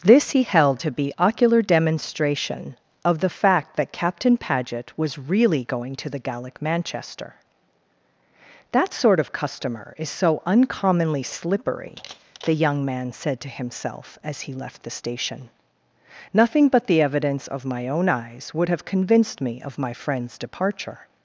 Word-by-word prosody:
This 235 +10 +8
he 270 - +5
held 155 - +4
to 155 +1 -3
be 140 +2 -2
ocular 230 +5 +5
demonstration 160 - 0 0.3
of 175 -2 +3
the 185 - +1
fact 175 -4 +2
that 150 - -1
Captain 180 +8 +2
Paget 125 - -4
was 155 -3 -3
really 160 - +2
going 125 +2 -5
to 150 - -6
the 140 -1 -7
Gallic 125 +2 -8
Manchester. 165 +2 -4 1.4
"That 375 - +2
sort 215 - +4
of 155 - -1
customer 130 -6 -6
is 160 -2 -5
so 160 +1 +1
uncommonly 180 - +3
slippery," 200 +8 -4 0.5
the 160 - +3
young 145 -3 +1
man 125 -2 -4
said 135 0 -4
to 140 - -9
himself 120 -2 -9
as 150 -2 -7
he 135 - -9
left 130 - -11
the 115 - -9
station; 120 +1 -5 0.9
"nothing 235 +7 +6
but 250 -3 +3
the 170 -4 +5
evidence 145 -2 0
of 135 -1 -8
my 125 -1 -5
own 170 +6 +1
eyes 120 0 -4
would 170 +2 +1
have 175 -2 -1
convinced 210 +2 +2
me 125 -2 -5
of 140 -1 -11
my 130 -4 -3
friend's 125 -4 -5
departure. 195 +1 -5
150 Hz, 155 wpm, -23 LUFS, 130-185 Hz, 1.4 s, This